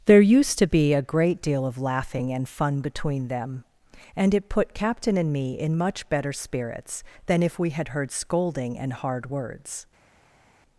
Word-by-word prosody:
There 205 -1 +12
used 250 +8 +6
to 205 - +6
be 150 -4 +4
a 140 - +1
great 165 +6 +1
deal 140 -3 0
of 130 -1 -5
laughing 130 -1 -3
and 130 0 -4
fun 145 -2 -1
between 140 -2 -4
them, 125 0 -7 0.5
and 195 0 +3
it 205 -1 +1
put 210 - 0
Captain 225 0 -1
and 170 -4 +1
me 130 -3 -3
in 155 +1 -1
much 185 +3 -2
better 140 -2 -1
spirits 125 -3 -7 0.2
than 175 -2 +3
if 170 0 -2
we 175 -1 +1
had 160 -3 -5
heard 140 0 -4
scolding 150 -9 -2
and 135 -1 -5
hard 125 +1 -5
words. 135 -3 -8
145 Hz, 180 wpm, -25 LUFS, 130-175 Hz, 0.5 s, There